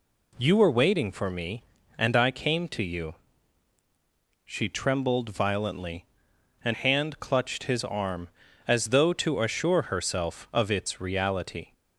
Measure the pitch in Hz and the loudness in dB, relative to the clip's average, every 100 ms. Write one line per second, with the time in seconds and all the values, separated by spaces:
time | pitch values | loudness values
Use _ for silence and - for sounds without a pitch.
0 | _ _ _ - 131 208 196 117 156 196 | _ _ _ -2 4 6 6 6 4 4
1 | 104 - 98 90 85 117 _ _ _ - | -2 -2 -4 -2 -6 -8 _ _ _ -2
2 | 113 120 123 - 151 160 170 - 92 85 | 2 4 4 0 -2 0 -2 -4 -4 -4
3 | 80 - _ _ _ _ _ _ _ _ | -6 -10 _ _ _ _ _ _ _ _
4 | _ _ _ _ _ - 104 - 135 135 | _ _ _ _ _ -6 -4 -2 -2 0
5 | 131 123 117 98 101 101 107 82 90 85 | 0 -2 -2 -2 -2 0 -4 -6 -8 -10
6 | _ _ _ _ _ _ 120 113 135 139 | _ _ _ _ _ _ -4 0 0 0
7 | 156 151 - 131 - - - 123 - 104 | -2 -8 0 0 0 -8 -4 -4 -4 -4
8 | 98 90 87 _ - _ - 120 110 135 | -4 -4 -8 _ -20 _ 0 0 4 4
9 | 165 175 165 127 110 - 165 180 120 92 | 4 2 -2 0 0 0 2 0 0 -4
10 | - 92 85 - - - 101 101 - - | -2 -2 -2 -6 -4 -2 0 0 -2 -6
11 | 92 95 98 95 85 87 - _ _ | -4 0 0 -2 -6 -10 -12 _ _